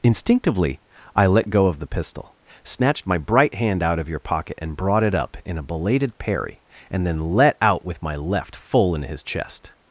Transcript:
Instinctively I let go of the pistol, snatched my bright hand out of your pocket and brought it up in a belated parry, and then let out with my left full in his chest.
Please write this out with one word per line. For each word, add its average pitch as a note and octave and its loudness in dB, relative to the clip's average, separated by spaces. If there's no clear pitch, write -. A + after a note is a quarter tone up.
Instinctively A2+ 2
I G2+ 6
let G2 4
go G2 4
of D#2+ 0
the D#2 -8
pistol, - -8
snatched - -2
my F2+ 0
bright A#2 2
hand G2 0
out E2 0
of D#2 -6
your D#2 -6
pocket - -6
and D#2 -8
brought G2 2
it G#2 2
up D2+ -4
in E2+ -6
a D#2 -6
belated G2+ -2
parry, - -6
and F#2 -2
then E2 -2
let F#2+ 2
out G#2 2
with F2+ -8
my D2+ -6
left E2 -6
full F#2+ 2
in D2+ -4
his D2 -8
chest. - -8